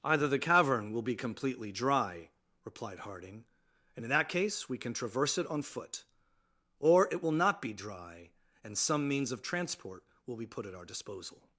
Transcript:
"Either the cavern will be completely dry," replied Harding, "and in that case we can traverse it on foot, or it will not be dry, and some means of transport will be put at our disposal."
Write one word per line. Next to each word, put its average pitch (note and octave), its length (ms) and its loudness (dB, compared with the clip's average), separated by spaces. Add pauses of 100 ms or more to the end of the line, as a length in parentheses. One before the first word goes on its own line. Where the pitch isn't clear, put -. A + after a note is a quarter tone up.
"Either D3 240 4
the C3+ 120 2
cavern C3+ 520 4
will A2+ 120 -2
be A#2+ 120 0
completely A#2 560 -4
dry," G2+ 600 0 (320)
replied G#2 360 -10
Harding, G2 460 -12 (500)
"and A#2 80 -8
in A#2 60 -8
that D3 200 2
case G3 380 0
we B2 120 -4
can A#2 160 -4
traverse B2+ 420 0
it F3+ 80 0
on D3+ 160 -2
foot, - 440 -10 (760)
or E3+ 320 8
it - 120 -4
will D#3+ 120 2
not F3+ 260 4
be A2+ 140 -4
dry, F2 580 -12 (320)
and G#2 140 -8
some D3 320 2
means C#3 220 0
of B2 100 -6
transport E3+ 640 -6 (200)
will A#2+ 120 -8
be A2+ 80 -6
put A2 200 -8
at F#2 100 -10
our F2 100 -14
disposal." - 600 -12 (100)